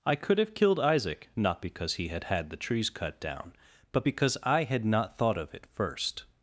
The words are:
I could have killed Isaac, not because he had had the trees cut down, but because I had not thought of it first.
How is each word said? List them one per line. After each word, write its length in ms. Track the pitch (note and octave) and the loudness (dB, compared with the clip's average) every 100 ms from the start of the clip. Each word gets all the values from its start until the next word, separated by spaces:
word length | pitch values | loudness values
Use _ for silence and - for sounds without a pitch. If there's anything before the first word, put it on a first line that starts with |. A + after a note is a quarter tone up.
I 100 | - | 0
could 220 | D3 - G3+ | -2 2 2
have 140 | G#3+ | 2
killed 260 | - G3+ F3 | 4 4 6
Isaac, 500 | C#3+ D#3 F#2 D2+ - | 4 2 0 -6 -8
not 260 | - G2+ E2+ | 0 0 0
because 340 | F2+ - E2 | -6 -6 -4
he 120 | - E2+ | -2 -4
had 180 | E2+ | -6
had 240 | - F#2 D#2 | -2 -2 -2
the 80 | D#2 | -10
trees 320 | - A#2 G#2+ | -4 -2 -2
cut 300 | - D2+ - | -4 -8 -6
down, 340 | D#2 C#2 F2 - - - _ | -8 -8 -12 -18 -20 -20 _
but 140 | C3+ | 0
because 340 | C#3+ - C3+ - | 0 0 0 0
I 200 | B2+ D#3 | 0 0
had 220 | B2+ B2+ | 0 0
not 320 | A2 A2 G2 - | 2 2 0 0
thought 200 | A#2 F#2 | 0 0
of 160 | D2+ | -6
it 140 | - - | -12 -14
first. 560 | - F#2+ - - - - _ | -4 -4 -2 -8 -8 -18 _